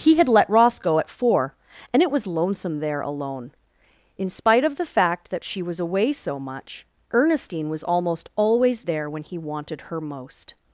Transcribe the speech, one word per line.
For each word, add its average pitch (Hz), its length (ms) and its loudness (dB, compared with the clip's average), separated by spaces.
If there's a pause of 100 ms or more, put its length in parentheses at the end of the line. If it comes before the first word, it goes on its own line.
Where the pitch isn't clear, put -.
He 320 140 6
had 302 120 4
let 220 220 6
Ross 226 300 4
go 160 180 0
at 156 140 0
four, 180 440 0 (380)
and 285 100 4
it 349 80 2
was 262 160 0
lonesome 170 540 -2
there 147 220 -2
alone. 139 500 -6 (680)
In 190 120 -4
spite 226 340 2
of 294 140 -2
the 349 80 -2
fact 180 440 0
that - 140 -6
she - 180 -6
was 170 160 -4
away 190 360 0
so 143 260 -6
much, 135 460 -12 (260)
Ernestine 240 560 0
was 156 160 -6
almost 175 540 -2
always 233 460 2
there 151 260 -4
when 151 140 -8
he 175 140 -10
wanted 151 440 -8
her 165 180 -8
most. 143 540 -10 (200)